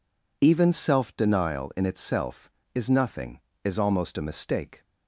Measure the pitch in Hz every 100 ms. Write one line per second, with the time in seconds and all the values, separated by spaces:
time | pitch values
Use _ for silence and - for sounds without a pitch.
0 | _ _ _ _ 147 160 175 170 - 135
1 | 123 - 107 101 82 69 67 - 92 -
2 | - 107 64 - - _ _ 127 110 131
3 | 127 - 60 60 _ _ 101 92 101 95
4 | 85 - 76 - - 123 71 - _ _